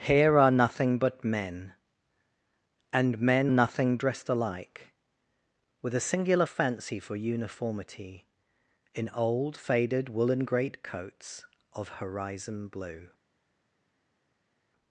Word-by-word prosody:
Here 150 +1 +6
are 135 -1 +9
nothing 125 0 +3
but 130 +1 -1
men, 95 -5 -4 1.2
and 130 -3 +1
men 130 +2 +4
nothing 125 0 +3
dressed 130 +1 -3
alike, 115 -8 -4 0.9
with 125 0 -5
a 125 - +1
singular 180 +2 +2
fancy 120 -7 -3
for 100 +2 -10
uniformity, 105 -3 -7 0.7
in 115 0 -5
old, 120 +5 -1
faded, 130 0 0
woollen 125 +3 0
great 125 +2 -2
coats - - -12 0.3
of - - -10
horizon 100 +2 -8
blue. 90 -3 -12
120 Hz, 100 wpm, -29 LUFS, 105-130 Hz, 1.2 s, are